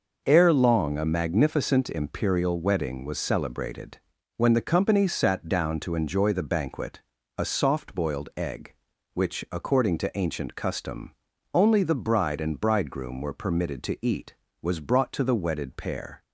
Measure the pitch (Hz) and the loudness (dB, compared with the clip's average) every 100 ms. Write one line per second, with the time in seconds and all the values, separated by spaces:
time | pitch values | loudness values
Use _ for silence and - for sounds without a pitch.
0 | _ _ - 156 180 147 123 117 76 73 | _ _ 4 6 8 6 6 4 2 0
1 | 78 82 82 92 151 147 - 131 127 - | 2 0 2 2 2 2 2 0 2 -4
2 | 73 - 101 92 90 87 85 95 67 65 | -4 -2 0 2 0 0 0 0 -2 -4
3 | 67 76 - 98 69 64 62 55 53 - | -6 -6 -2 0 0 -4 -6 -8 -14 -16
4 | _ _ _ - 120 117 - 175 196 202 | _ _ _ 0 4 4 2 2 4 2
5 | 196 - 107 95 82 90 80 80 90 82 | 2 2 0 0 -2 0 0 -2 -2 -2
6 | 78 90 104 90 76 85 71 - 62 - | 0 2 2 0 -2 -2 -4 -6 -10 -10
7 | _ _ _ - 85 - 135 147 - - | _ _ _ -6 -4 0 0 0 -4 -4
8 | 80 71 76 - 80 57 - _ _ _ | -2 -2 -6 -6 -6 -6 -14 _ _ _
9 | _ - 92 - - 87 - 135 113 82 | _ -2 -2 -4 -8 -8 0 2 2 0
10 | 95 - 87 - 71 - 95 - - 57 | -2 -2 -4 -4 -8 -4 -6 -4 -8 -10
11 | 55 _ _ _ _ 160 214 214 156 147 | -12 _ _ _ _ 2 4 4 2 0
12 | 95 113 80 73 78 73 110 107 73 69 | 2 0 0 -2 -2 0 0 0 -2 -6
13 | 64 65 71 - 98 85 85 67 - - | -6 -4 -6 -4 -2 0 -2 -4 -6 -2
14 | 123 85 - _ _ _ 82 85 73 127 | -2 -2 -6 _ _ _ -4 -4 0 0
15 | 131 - 127 117 85 76 71 - - 67 | 0 -2 0 0 0 -2 -4 -6 -6 -6
16 | 50 - _ | -8 -16 _